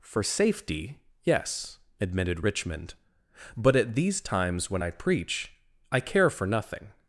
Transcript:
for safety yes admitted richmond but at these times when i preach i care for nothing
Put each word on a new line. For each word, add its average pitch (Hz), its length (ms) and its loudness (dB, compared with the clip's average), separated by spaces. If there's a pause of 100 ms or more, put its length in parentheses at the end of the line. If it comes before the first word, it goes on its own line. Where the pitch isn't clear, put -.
for - 220 -4
safety - 800 -2 (200)
yes - 540 -2 (240)
admitted 90 420 0
richmond 85 520 -4 (640)
but 131 180 4
at 117 200 0
these 185 260 0
times 90 480 -2
when 92 120 -2
i 87 120 -2
preach - 640 -4 (380)
i 131 80 6
care 185 300 4
for - 180 -2
nothing - 420 -4 (180)